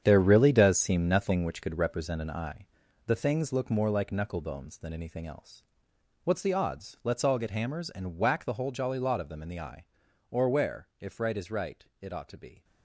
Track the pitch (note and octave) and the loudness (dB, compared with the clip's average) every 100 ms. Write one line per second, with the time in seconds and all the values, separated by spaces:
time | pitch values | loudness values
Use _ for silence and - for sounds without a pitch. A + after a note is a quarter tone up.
0 | - G2+ F#2 G#2+ C#3+ A2+ G2+ F#2 - F2+ | 8 6 8 8 8 8 6 6 2 2
1 | E2+ G2 - F2+ E2+ - - D#2+ E2+ E2+ | 4 2 2 0 -2 -4 -6 -2 -2 -2
2 | D#2+ E2 D#2 D#2 D#2+ - - _ _ _ | -6 -6 -6 -6 -8 -10 -20 _ _ _
3 | - A2+ C#3+ D#3 D#3 C3 - G#2+ G#2+ G#2 | -4 -2 0 -2 -2 -4 0 0 2 0
4 | G2 G2 G2+ F2+ D#2 C#2 D2 - E2 D#2+ | -2 -4 -4 -6 -6 -10 -12 -14 -10 -10
5 | E2 E2+ D#2+ - - - _ _ _ _ | -10 -10 -10 -14 -18 -20 _ _ _ _
6 | _ _ - F3+ G3 F#3 B2 C#2 - - | _ _ -4 -2 -2 -2 -4 -6 -14 -6
7 | A#2 B2 C#3 B2+ A2 G#2+ A#2 D#3+ E3 - | -4 0 0 0 -2 -4 -4 -6 -8 -8
8 | F#2 E2 A2+ D#3 - G#2+ C3 B2+ B2+ C3 | -8 0 0 0 -4 -4 -6 -4 -4 -2
9 | B2+ A#2 D2+ D#2 D#2+ F2 C#2+ - _ _ | -2 -2 -4 -10 -8 -8 -10 -14 _ _
10 | _ _ _ B2 B2+ C#3+ G2+ A1 - _ | _ _ _ -2 0 0 -2 -6 -18 _
11 | F#2+ - A2+ G#2 F2 G#2+ E2+ - _ _ | -14 -4 -4 -4 -4 -6 -6 -10 _ _
12 | F#2+ E2+ C#2+ - C#2+ D#2+ _ _ | -10 -10 -10 -16 -18 -20 _ _